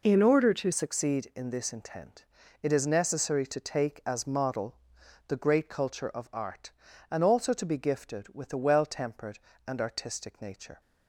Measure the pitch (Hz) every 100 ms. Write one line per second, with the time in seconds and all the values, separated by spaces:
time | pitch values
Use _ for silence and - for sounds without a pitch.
0 | 214 196 214 269 240 185 190 - 151 -
1 | 147 139 - - 127 123 - 113 - 92
2 | - - _ _ - _ 151 147 143 160
3 | 175 160 - 147 135 131 - 147 147 -
4 | - 120 139 139 135 117 104 _ _ _
5 | - _ - 135 147 156 156 - 135 -
6 | 135 120 120 113 101 - - _ - -
7 | _ 160 175 233 - 247 175 147 147 135
8 | - 107 - 131 135 135 135 147 151 -
9 | 123 - 107 107 _ _ - 131 113 -
10 | 117 - 107 _ 104 95 - - _ _